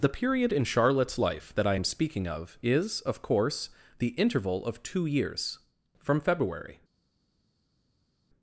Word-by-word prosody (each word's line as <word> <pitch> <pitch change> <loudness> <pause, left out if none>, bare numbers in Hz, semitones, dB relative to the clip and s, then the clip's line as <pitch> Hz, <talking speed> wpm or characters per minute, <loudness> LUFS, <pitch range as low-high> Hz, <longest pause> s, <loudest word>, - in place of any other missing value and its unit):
The 140 - +5
period 250 - +1
in 145 - +3
Charlotte's 125 +3 +3
life - - -1
that 105 - +2
I 100 - +3
am 95 -1 0
speaking 100 - -1
of 80 +1 -8
is, 150 - +2
of - - -4
course, - - 0 0.3
the 120 0 0
interval 100 - 0
of 115 0 -5
two 180 +5 -2
years 145 -3 -1 0.4
(from 145 +1 +1
February. 175 +4 -1
135 Hz, 145 wpm, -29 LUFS, 105-170 Hz, 0.4 s, The